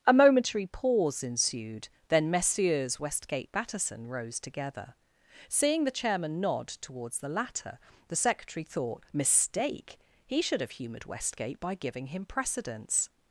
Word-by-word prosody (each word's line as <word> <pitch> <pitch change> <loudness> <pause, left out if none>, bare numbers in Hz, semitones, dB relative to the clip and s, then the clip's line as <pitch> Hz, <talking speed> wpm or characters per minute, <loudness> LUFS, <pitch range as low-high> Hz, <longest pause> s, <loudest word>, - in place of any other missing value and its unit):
A 255 - +10
momentary 255 -6 +7
pause 175 - +1
ensued. 115 -3 -1 0.2
Then 160 0 +4
Messieurs 175 -7 +2
Westgate 150 -3 -4
Batterson 195 - -3
rose 120 -2 -6
together. 140 +1 -9 0.5
Seeing 300 +2 +4
the 265 - +1
chairman 185 -10 -2
nod 200 - -1
towards 125 -5 -7
the 140 - -8
latter, 230 +11 -4 0.3
the - - -7
secretary 220 -8 0
thought: 125 -7 -6
'Mistake! 145 -2 +3 0.3
He 280 +5 0
should 305 -6 0
have - - -5
humoured 115 -3 -11
Westgate - - -5
by 180 +2 -4
giving 125 -7 -7
him 185 +7 -8
precedence.' 240 - -1
160 Hz, 135 wpm, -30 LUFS, -, 0.5 s, A